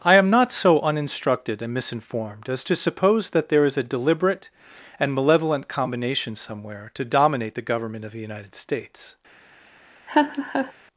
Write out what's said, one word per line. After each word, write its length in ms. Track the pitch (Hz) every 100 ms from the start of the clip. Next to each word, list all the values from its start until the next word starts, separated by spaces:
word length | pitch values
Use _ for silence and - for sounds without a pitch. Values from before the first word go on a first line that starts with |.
I 120 | 175
am 160 | 196 190
not 200 | 233 247
so 280 | - 185 156
uninstructed 800 | 151 151 147 - 147 123 - 107
and 140 | 113
misinformed 760 | 123 - 117 - 117 107 104 120
as 140 | 131
to 120 | -
suppose 560 | 170 175 - 190 220 190
that 180 | 165 -
there 160 | 151
is 120 | 147 139
a 60 |
deliberate 680 | 123 131 135 160 185 185 - _ - - - -
and 160 | 139
malevolent 540 | 135 139 160 156 143 -
combination 680 | - 127 123 120 135 - 107
somewhere 540 | - 107 107 104 110
to 100 | -
dominate 520 | 123 139 151 135 110 123
the 60 |
government 440 | 117 117 113 110 107
of 80 |
the 80 | 110
United 340 | 107 107 98 -
States. 600 | - 131 - - - - _ - - _ _ - _ - - 302 294 - 277 269 262 - _